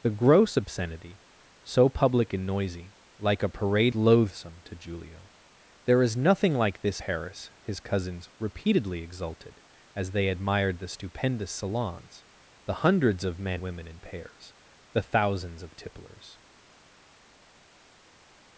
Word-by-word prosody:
The 120 - +3
gross 145 - +6
obscenity, 85 -1 -5 0.4
so 125 +1 +5
public 125 -4 +2
and 95 -1 -3
noisy, 95 -1 -5 0.2
like 105 0 0
a 105 - +1
parade 105 +5 +2
loathsome 110 -7 +3
to - - -15
Julio. 85 -1 -15 0.6
"There 125 +1 +6
is 120 -2 +2
nothing 185 +7 +4
like 110 -7 0
this 100 -2 -2
Paris," - - -7
his - - -8
cousins 90 -2 -5
repeatedly 110 - -1
exulted 85 -1 -12 0.3
as 95 -2 -5
they 100 -1 0
admired 95 0 0
the 90 - -10
stupendous 100 +2 -5
salons, 105 -2 -6 0.4
the - - -6
hundreds 130 - +4
of 90 -2 -4
men 95 -2 -5
women 85 -3 -9
in 80 +3 -19
pairs, 90 -4 -15 0.4
the - - +1
thousands 95 -6 -1
of 80 -2 -16
tipplers. - - -18
100 Hz, 130 wpm, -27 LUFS, 90-115 Hz, 0.6 s, gross